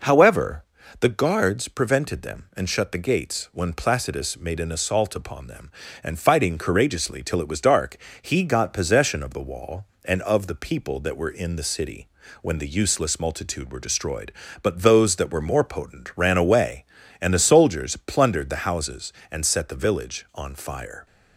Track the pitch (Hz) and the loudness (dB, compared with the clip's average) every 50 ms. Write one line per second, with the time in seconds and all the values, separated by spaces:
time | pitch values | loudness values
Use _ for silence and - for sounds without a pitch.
0 | - 143 143 147 180 220 185 92 62 50 - - _ _ _ _ - - - - | 4 6 8 10 10 8 8 4 -4 -4 -6 -12 _ _ _ _ -20 -20 -4 0
1 | - 123 107 - 135 156 196 214 208 92 104 117 - - _ - 131 107 135 135 | 0 0 2 2 0 2 2 2 2 0 0 -2 -8 -10 _ -4 0 2 2 0
2 | 151 - - - - 57 50 - - _ _ - 92 90 - - 101 - - 87 | 0 -4 -8 -10 -8 -12 -12 -12 -16 _ _ -6 -4 -2 -2 -2 -2 -2 -4 -6
3 | 87 127 127 92 62 - - - - - _ 87 90 85 82 - - 120 120 123 | -2 0 0 -2 -2 -4 -8 -8 -10 -10 _ -4 -4 -4 -4 -2 0 0 0 0
4 | - - 90 71 67 - - - - 85 82 78 85 82 82 78 - - 104 107 | -2 -6 -6 -6 -6 -6 -8 -6 -6 -6 -4 -4 -4 -4 -4 -6 -4 0 0 0
5 | 110 104 - 92 82 - - 67 67 60 - - - - _ - - - - - | 0 0 -4 -12 -10 -10 -14 -14 -14 -16 -16 -18 -18 -20 _ -20 -20 -18 -18 -10
6 | - - 80 80 - 143 156 156 117 87 82 73 - - 85 98 131 151 - 78 | -8 -8 -8 2 4 4 4 4 2 0 -2 -2 -2 0 2 2 2 2 0 -4
7 | - - - 67 - - - 87 80 73 78 73 - 131 139 95 65 - - - | -6 -6 -8 -10 -6 -4 -4 -4 -2 -4 -6 2 4 4 4 4 2 -4 -12 -20
8 | - - - - - - 180 180 190 160 123 113 110 104 - 101 90 80 107 131 | -20 -20 -20 -20 -4 0 0 0 2 2 2 0 0 0 -2 -4 2 4 4 4
9 | 147 - - 76 69 65 65 67 67 65 65 60 64 - 78 95 104 _ _ _ | 4 2 -4 -6 -8 -8 -8 -10 -10 -8 -10 -12 -10 -10 -12 -12 -14 _ _ _
10 | - - 92 92 - 98 107 104 98 92 - - - - 165 151 - - 67 67 | -2 -2 -2 -2 2 0 0 0 0 -2 -8 -10 -6 -6 -6 -6 -4 -6 -6 -4
11 | 69 78 - 69 80 76 - - 90 85 85 80 76 - - - 78 - - - | -6 -6 -6 -4 -6 -8 -6 -6 -6 -4 -4 -4 -4 -6 -4 -4 -6 -8 -8 -16
12 | - _ _ _ - - - - - 85 82 78 73 71 73 98 107 - - - | -18 _ _ _ -20 -20 -20 -10 -6 -4 -4 -4 -6 -4 -2 0 0 0 0 -2
13 | 82 78 - - 82 82 80 - - - - 73 67 64 65 64 - 62 - - | -2 -4 -4 -2 -4 -6 -4 -6 -10 -8 -8 -10 -10 -12 -12 -12 -6 -4 -4 -4
14 | - 76 65 55 - - _ - - - - - - 104 85 87 90 113 110 110 | -4 -4 -6 -8 -10 -14 _ -18 -20 -18 -18 -2 -2 -2 -2 6 8 8 8 10
15 | 110 104 92 - 85 71 85 80 76 85 117 147 135 - - - 69 65 - 67 | 8 4 2 0 -2 -2 -2 -4 -2 2 2 0 0 0 -6 -10 -10 -10 -14 -18
16 | 62 - - - 90 92 92 90 85 87 113 120 87 58 60 69 _ _ _ - | -18 -14 -2 2 2 4 4 4 6 6 6 4 4 0 -4 -12 _ _ _ -20
17 | - - - - - 90 92 - - - 151 165 165 135 85 73 64 - - - | -20 -20 -12 -4 0 0 2 2 6 8 8 8 8 8 2 -2 -6 -6 -8 -8
18 | _ - - 151 139 123 95 76 69 67 67 - - 95 87 85 78 73 - - | _ -4 2 4 4 4 2 -2 -4 -4 -6 -4 -4 -4 -2 -2 -4 -6 -8 -12
19 | - - _ - - _ - 80 80 - - 87 78 - 76 65 69 107 101 73 | -14 -16 _ -18 -18 _ -8 -4 -2 -2 -2 -2 -4 -6 -8 -2 -2 -2 -2 -2
20 | 60 62 - - - _ _ - 73 69 69 - - - 69 65 58 - - - | -6 -10 -12 -14 -14 _ _ -12 -12 -12 -12 -12 -12 -10 -10 -10 -12 -14 -16 -18
21 | - _ _ _ _ _ _ | -20 _ _ _ _ _ _